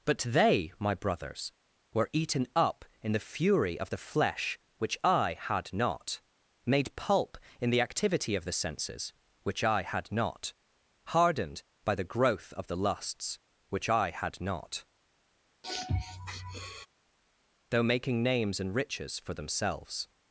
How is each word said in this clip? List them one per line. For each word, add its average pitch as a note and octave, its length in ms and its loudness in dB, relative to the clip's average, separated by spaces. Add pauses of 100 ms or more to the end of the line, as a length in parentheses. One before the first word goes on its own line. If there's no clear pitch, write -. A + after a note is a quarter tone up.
But - 140 2
they, B2 600 4
my G2+ 160 2
brothers, E2+ 560 -4 (420)
were A2 200 2
eaten D3+ 420 0
up D#3 300 2 (180)
In G#2+ 80 0
the G#2+ 220 -2
fury D3 460 2
of - 100 -4
the - 320 -2
flesh, - 380 0 (180)
which - 260 -2
I C3+ 360 4
had F#2+ 320 -2
not, G2+ 500 -2 (440)
Made C3 300 2
pulp - 420 0 (220)
in A#2+ 100 2
the A#2+ 120 4
activity D3 540 0
of F2 100 -4
the F2 60 -2
senses, - 640 -6 (300)
which G2 200 0
I G#2+ 200 4
had - 280 -4
not, G#2 420 -2 (540)
Hardened D#3 560 2 (220)
by G#2+ 100 2
the F2+ 160 -4
growth A#2 460 2
of F#2 100 -8
the F2 100 -2
lusts, - 640 -2 (300)
which - 200 -2
I A2 220 4
had - 300 -6
not, F2+ 440 -6 (2750)
Though A#2+ 140 2
making A#2+ 400 0
names A#2 360 0
and F#2+ 160 -2
riches - 440 -4
for - 140 -8
themselves. D#2 720 -4 (240)